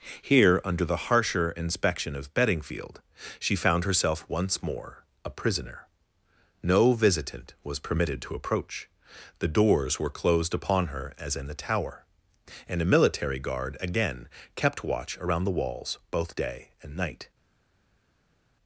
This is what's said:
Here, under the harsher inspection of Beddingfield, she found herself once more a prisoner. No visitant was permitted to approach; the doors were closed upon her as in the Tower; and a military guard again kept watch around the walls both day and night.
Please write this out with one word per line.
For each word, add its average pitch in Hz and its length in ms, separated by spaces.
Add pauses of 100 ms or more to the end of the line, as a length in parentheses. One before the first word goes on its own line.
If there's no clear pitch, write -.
(200)
Here, 101 440
under 90 180
the 85 280
harsher 98 400
inspection 85 640
of 69 180
Beddingfield, 95 680 (380)
she - 160
found 87 280
herself 87 440
once 87 360
more 67 420 (180)
a - 60
prisoner. - 580 (760)
No 101 300
visitant 90 600 (100)
was 73 160
permitted 82 440
to - 120
approach; - 540 (480)
the - 100
doors 80 520
were 76 100
closed 82 460
upon 92 320
her 67 320
as 71 160
in 69 100
the 71 80
Tower; 85 540 (600)
and 87 140
a 85 100
military 110 460
guard 67 420
again 90 480 (280)
kept - 280
watch 62 360
around 87 240
the 95 120
walls 64 440 (100)
both 85 260
day 62 360 (100)
and 73 160
night. 87 320 (1400)